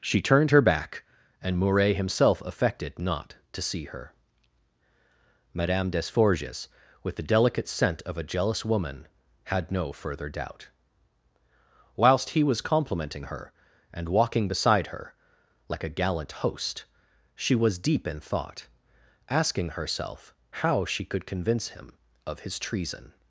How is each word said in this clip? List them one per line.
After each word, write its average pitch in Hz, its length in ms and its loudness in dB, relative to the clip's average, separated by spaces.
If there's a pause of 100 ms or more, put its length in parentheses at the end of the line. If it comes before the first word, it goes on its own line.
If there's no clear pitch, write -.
She - 180 0
turned 139 300 4
her 147 120 8
back, 85 420 2 (380)
and 92 160 0
Mouret 98 380 4
himself 98 460 2
affected - 560 -2
not 87 380 -4 (180)
to - 80 -8
see 80 240 -6
her. - 280 -12 (1400)
Madame 90 380 0
Desforges, 85 760 0 (360)
with 92 120 -6
the 82 80 -6
delicate 113 440 4
scent 90 340 -2
of 80 160 -6
a 82 60 -6
jealous 90 420 -2
woman, 85 420 -2 (380)
had 92 260 -2
no 87 200 -2
further 73 380 -8
doubt. - 400 -10 (1300)
Whilst 123 360 4
he 151 120 4
was 139 180 2
complimenting 80 640 -2
her - 280 -12 (400)
and 85 160 -6
walking 107 380 2
beside 92 400 2
her, - 260 -12 (540)
like - 160 -4
a 82 60 -4
gallant 85 420 -2
host, - 540 -4 (500)
she - 180 -2
was 113 240 2
deep 143 300 0
in 76 120 -6
thought, - 480 -6 (600)
asking 127 400 0
herself - 640 -8 (180)
how 131 340 0
she - 200 -4
could - 200 -4
convince 98 440 -2
him - 240 -16 (320)
of 76 160 -8
his - 160 -10
treason. - 560 -6 (180)